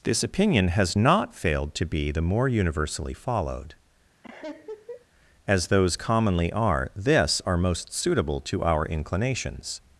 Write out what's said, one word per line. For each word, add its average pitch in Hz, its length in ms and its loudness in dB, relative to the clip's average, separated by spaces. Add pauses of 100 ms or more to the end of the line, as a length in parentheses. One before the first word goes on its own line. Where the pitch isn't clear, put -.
This - 200 0
opinion 123 460 4
has 92 280 2
not 151 400 4
failed 73 400 -2
to 92 100 -2
be 76 260 -2
the 78 100 -2
more 101 260 0
universally 80 680 -2
followed, 73 600 -6 (1700)
as 98 200 0
those 95 300 2
commonly 98 560 0
are 92 420 0
this 107 520 2
are 90 100 0
most 87 380 -2
suitable 80 480 0
to - 200 -4
our 80 220 2
inclinations. 87 960 -4 (180)